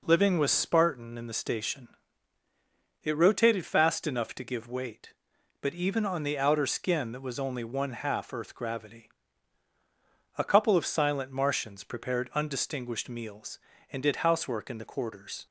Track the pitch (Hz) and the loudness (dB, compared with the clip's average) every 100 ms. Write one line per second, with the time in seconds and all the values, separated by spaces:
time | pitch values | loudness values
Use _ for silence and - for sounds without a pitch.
0 | - 165 196 180 143 - - 165 170 127 | 4 4 6 4 2 0 4 4 4 2
1 | 117 120 117 110 - 113 - - 120 _ | -10 -8 -6 -6 -2 -4 -4 -8 -14 _
2 | _ _ _ _ _ _ _ _ _ _ | _ _ _ _ _ _ _ _ _ _
3 | 156 151 175 208 226 202 151 180 160 - | -4 6 6 8 4 4 2 4 4 2
4 | 156 127 113 - 120 123 117 127 127 104 | -4 -2 -4 -6 -6 -6 -4 -6 -6 -10
5 | - _ _ _ _ _ 139 175 180 208 | -20 _ _ _ _ _ -6 0 0 0
6 | 208 175 147 143 139 151 135 - - 165 | -2 -2 -2 2 4 4 2 -2 0 0
7 | 117 123 135 120 135 127 117 131 139 123 | 0 -4 -6 -4 -4 -4 -4 -2 -4 -4
8 | 147 110 - 123 107 - 117 117 107 113 | -2 -2 -4 -8 -8 -8 -6 -6 -8 -20
9 | - _ _ _ _ _ _ _ _ _ | -20 _ _ _ _ _ _ _ _ _
10 | _ _ _ - - 208 220 185 - - | _ _ _ -6 4 4 6 2 2 0
11 | 147 143 131 135 139 131 110 98 - 120 | 0 0 -4 0 0 0 -6 -14 -10 -8
12 | - 123 127 147 151 135 - 139 120 113 | -4 -4 -2 -4 -4 -4 -4 -6 -4 -6
13 | - 120 110 104 - - _ _ _ 135 | -6 -8 -8 -10 -16 -16 _ _ _ -2
14 | 143 135 165 165 - 113 - 113 110 - | 0 2 2 2 0 -4 -4 -10 -6 -4
15 | 117 98 104 - - | -4 -6 -14 -14 -14